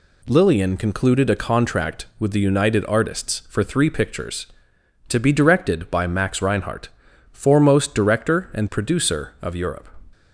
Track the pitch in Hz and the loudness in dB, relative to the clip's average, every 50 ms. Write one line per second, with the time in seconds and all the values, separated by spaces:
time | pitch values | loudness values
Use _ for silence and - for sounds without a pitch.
0 | _ _ _ _ _ - 120 156 196 202 147 101 95 95 95 - - 107 95 - | _ _ _ _ _ 2 4 4 4 6 4 2 2 0 -2 -2 -2 -4 -2 0
1 | - 127 127 135 139 - 104 - - - 117 120 120 113 - 98 80 80 - - | 2 2 4 4 2 0 0 -2 0 0 0 0 0 0 -2 -4 -4 -4 -8 -12
2 | - - _ - 107 101 101 104 101 98 98 98 101 110 110 104 - - 104 110 | -18 -18 _ -6 -6 -2 0 0 0 2 2 2 2 2 2 0 0 0 0 0
3 | 110 - - - - - - - - - - 107 101 - - 131 147 160 - - | 0 -2 -6 -10 -8 -8 -8 -10 -10 -6 -4 -4 -4 -2 0 0 0 0 0 -2
4 | 107 - - - 57 55 - - - _ - _ _ _ _ _ _ _ _ _ | -4 -4 -4 -10 -10 -10 -10 -12 -14 _ -20 _ _ _ _ _ _ _ _ _
5 | _ - - 120 113 139 147 147 143 156 180 180 - - 87 82 85 - - 87 | _ -4 -2 0 2 2 2 4 4 4 4 2 0 -4 -4 -4 -4 -4 -2 -2
6 | 87 87 87 92 95 92 - - 95 95 101 101 90 - - - - - _ _ | -2 0 -2 -2 -2 -2 -2 -2 -2 0 0 -2 -4 -6 -12 -14 -16 -20 _ _
7 | _ _ _ _ _ _ _ - - 139 143 151 147 143 139 147 - - - - | _ _ _ _ _ _ _ -2 2 4 6 6 6 6 6 4 2 0 -2 0
8 | 101 104 110 117 - - 165 175 185 - - 110 107 101 - - 104 113 165 170 | 2 2 2 0 0 -2 -2 -2 -2 -6 -6 -4 -4 -4 -4 -6 -2 -2 -2 -2
9 | - - 85 76 69 - _ _ - 90 85 87 87 82 - - - - - - | 0 -2 -4 -4 -8 -12 _ _ -10 -8 -6 -4 -6 -6 -6 -8 -16 -20 -20 -20
10 | - - - _ _ _ | -20 -20 -20 _ _ _